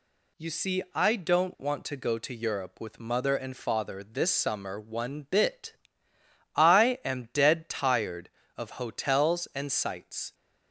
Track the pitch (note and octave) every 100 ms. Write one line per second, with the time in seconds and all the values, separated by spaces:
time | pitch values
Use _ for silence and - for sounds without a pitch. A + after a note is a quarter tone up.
0 | _ _ _ _ D#3+ - F#3+ F#3 - D3
1 | F#3+ A3+ E3+ F3 F#3 - C#3 C#3 - C#3
2 | B2 A2+ - A#2+ A2+ G2+ F#2 _ A2 -
3 | A#2 B2 C3+ C3+ C3 B2+ - A2 G#2 G2
4 | G2+ A2+ F3+ - - G#2+ G2 G2+ A2 A2
5 | B2 D3 C#3+ G3 F#3+ - - _ _ _
6 | _ _ _ _ _ - D#3+ F#3+ A#3+ B3
7 | C3+ B2+ A#2+ - C#3+ E3 - - C3+ B2
8 | G2+ F2 F2+ _ _ - A2+ - A#2+ -
9 | D3 C3+ D3+ F3 - C#3 C#3+ - G#2+ F2+
10 | - - - _ _ _ _